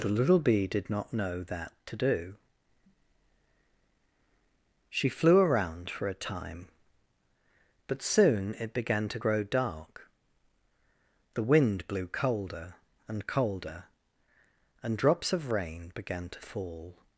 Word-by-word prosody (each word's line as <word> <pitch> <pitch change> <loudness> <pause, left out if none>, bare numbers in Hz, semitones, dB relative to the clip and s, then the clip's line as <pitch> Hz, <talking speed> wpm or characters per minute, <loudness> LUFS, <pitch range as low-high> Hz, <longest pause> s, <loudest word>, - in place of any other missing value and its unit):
The 105 - -1
little 125 - +5
bee 115 - +3
did 100 0 -3
not 105 0 -4
know 90 -5 -3
that 85 -2 -8
to - - -10
do. 90 +4 -1 2.5
She 135 - +1
flew 165 +8 +6
around 90 - +2
for - - -4
a 95 - -4
time; 90 -2 -8 1.2
but 135 0 -5
soon 110 - +4
it 115 -1 -7
began 110 -3 -1
to 115 - -6
grow 110 -2 +1
dark; 105 -8 -4 1.2
the 115 - -2
wind 115 - +4
blew 95 -2 -4
colder 95 -6 -3 0.3
and 105 -2 -7
colder, 105 -9 -3 0.9
and 115 -1 -3
drops 150 - +3
of 155 -9 -2
rain 85 -5 -4
began 90 -5 -7
to - - -13
fall. 90 -3 -10
105 Hz, 120 wpm, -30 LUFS, 90-120 Hz, 2.5 s, flew